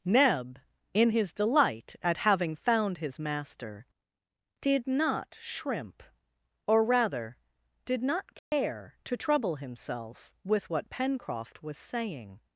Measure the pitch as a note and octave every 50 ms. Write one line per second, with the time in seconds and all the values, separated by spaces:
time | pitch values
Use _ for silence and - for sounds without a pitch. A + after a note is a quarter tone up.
0 | _ F3 G3+ B3+ C#4+ B3 E3 C3 B2 B2+ B2 - _ _ _ _ _ _ _ G#3
1 | A#3 A#3 G#3+ A#2 G#2 - - - G#3 A3+ C4 - F#3+ D3+ A2+ A2+ - - - -
2 | - F3 E3+ - - G#3+ G3+ F3 F3+ D#3+ D#3+ - _ A#3 A#3 A3+ G#3+ G3+ F3+ D3
3 | E3 C#3 B2+ - D3+ D3+ D3 D3 C#3+ - - - A#2+ G#2+ G#2 G#2 A#2+ _ _ _
4 | _ _ _ _ _ _ _ _ _ _ _ _ - C#4 C#4 C4+ A#3+ C4 C4 C4+
5 | D#4+ D4+ G#3+ C3 - _ - - - - - - - C#4+ A#3 D#3+ A#2 F#2+ - _
6 | - - _ _ _ _ _ _ _ _ _ _ _ - A3 A3 A3 A3 B3 B3
7 | A#3 G3 D3 B2 A2+ A2+ B2+ _ _ _ _ _ _ _ _ _ _ - B3+ A#3
8 | B3 C4 D4+ F#4 - - _ - _ _ D4+ D4 A#3+ D#3 A#2 G#2+ G2 B2+ _ _
9 | _ - B3+ - - - - D4 A3+ F#3 D#3 C3 C#3 B2+ B2 - - - B2+ A#2+
10 | A#2 A2 A2 - - - _ _ _ F#3 G#3+ G3+ - - E3 D3+ - _ - -
11 | - C4+ C#4 B3 - - B2+ A2+ A#2 - _ - - D3+ D3 - - - - A#3+
12 | A3+ G#3+ E3 B2+ A2 G2 F#2+ - _ _ _